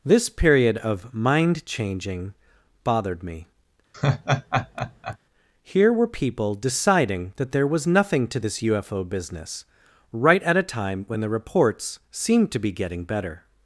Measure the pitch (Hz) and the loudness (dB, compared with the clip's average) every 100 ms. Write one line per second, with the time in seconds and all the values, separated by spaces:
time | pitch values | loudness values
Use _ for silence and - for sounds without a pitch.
0 | 135 226 233 - 165 139 120 110 110 101 | 4 4 4 2 6 6 6 2 -2 -4
1 | 117 110 117 151 165 165 - - 104 95 | -6 -2 2 4 2 0 -4 -6 -4 -4
2 | 98 92 92 - _ _ _ _ - 113 | -6 -8 -8 -14 _ _ _ _ -2 -2
3 | 98 85 90 82 80 _ _ _ _ - | -2 -6 -10 -12 -16 _ _ _ _ -2
4 | 143 143 - 139 - 127 - - - _ | -2 0 -2 -2 0 -4 -4 -12 -12 _
5 | - - _ _ _ _ - 185 214 233 | -14 -14 _ _ _ _ -4 2 4 4
6 | 233 - 131 - 104 101 131 - - 185 | 0 0 -4 -2 -4 -2 -4 0 2 4
7 | 113 92 90 - 131 143 143 160 156 180 | 2 -2 -6 -8 -4 0 0 0 2 2
8 | 196 147 117 131 107 - 110 104 - 98 | 2 0 0 -2 -4 -2 0 0 -2 -6
9 | 90 95 85 85 78 - - _ _ _ | -4 -6 -6 -12 -12 -14 -16 _ _ _
10 | _ 113 143 190 170 175 185 117 98 95 | _ 2 4 4 4 0 0 -4 -4 -4
11 | 98 110 107 110 - 190 123 - - - | -4 -4 -2 -4 -2 2 2 2 -10 -14
12 | _ - - 233 208 120 104 90 92 87 | _ -8 0 2 2 0 -4 -4 -6 -6
13 | 85 107 87 82 _ _ | -4 -4 -4 -12 _ _